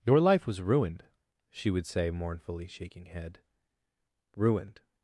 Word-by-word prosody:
"Your 135 +5 +8
life 190 0 +5
was 100 -4 -4
ruined," 95 - +1 0.4
she - - -3
would 90 -3 -1
say, 85 +1 -2
mournfully 85 0 -8
shaking 90 0 -15
head, 85 +1 -13 1.0
"ruined." 105 -1 0
90 Hz, 130 wpm, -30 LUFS, 85-110 Hz, 1.0 s, Your